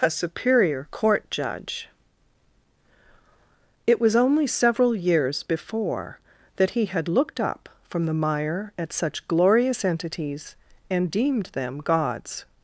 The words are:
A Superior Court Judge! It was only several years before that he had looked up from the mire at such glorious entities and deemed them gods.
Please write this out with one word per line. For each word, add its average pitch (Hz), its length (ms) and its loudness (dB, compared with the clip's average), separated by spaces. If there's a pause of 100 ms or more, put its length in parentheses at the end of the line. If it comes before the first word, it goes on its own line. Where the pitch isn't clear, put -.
A 247 60 2
Superior 170 800 0
Court - 400 0
Judge! - 580 -6 (2000)
It 233 160 4
was 220 140 4
only 277 320 4
several 240 480 2
years 165 480 0
before 160 760 -4 (360)
that 190 140 2
he 233 160 0
had 170 240 -4
looked 247 280 0
up - 300 -4 (220)
from 170 160 -2
the 160 80 -2
mire 156 640 -2
at 165 160 -6
such - 340 -6
glorious 214 560 2
entities 160 720 -4 (340)
and 180 220 0
deemed 240 360 0
them 131 320 -4
gods. 147 680 -2 (180)